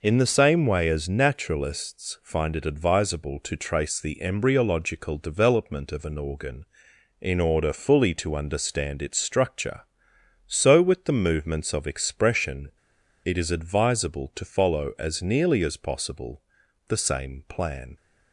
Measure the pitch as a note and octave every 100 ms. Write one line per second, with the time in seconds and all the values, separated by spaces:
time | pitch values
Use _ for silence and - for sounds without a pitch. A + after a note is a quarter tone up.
0 | G#2+ A#2+ B2+ - C#3+ E3+ C#3 F#2 E2 D#2+
1 | D#2+ G#2 C#3 C3+ - D2+ C#2 D2+ - -
2 | - - - E2 D#2 D#2+ D#2+ D2+ E2+ F#2+
3 | G#2 E2 D2 C#2+ - F2 - E2 D2+ -
4 | D#2 - F2+ G2+ B2+ C3+ A2+ E2 E2 E2
5 | - D2+ E2+ D#2 A#2 A#2 - C#2+ C#2+ D2+
6 | D#2 D2+ C#2+ C#2+ C#2+ B1+ - _ - _
7 | _ _ - F2+ E2 D#2+ D2+ - - C#3+
8 | A2 D#2+ D#2+ D2 D2 D2+ - - C#2+ C#2+
9 | C#2+ - - B2+ B2+ - - - _ _
10 | _ _ _ _ _ - C3 D#3+ F3+ F#3
11 | - C3+ F2 D#2+ D#2+ D#2+ - D2+ C#2+ -
12 | - - A2 A2+ - C2+ C#2+ _ _ _
13 | _ _ - F2 E2 E2+ E2+ G2+ A#2 A#2+
14 | E2+ D2+ C2+ - - - F#2+ D#2 C#2+ -
15 | D#2+ D#2+ F2+ B2+ F3 B2+ D#2 - - -
16 | - - A#1+ - _ _ _ _ _ A2
17 | - C2+ C2+ C2+ - - E2 C2+ B1+ C2+
18 | _ _ _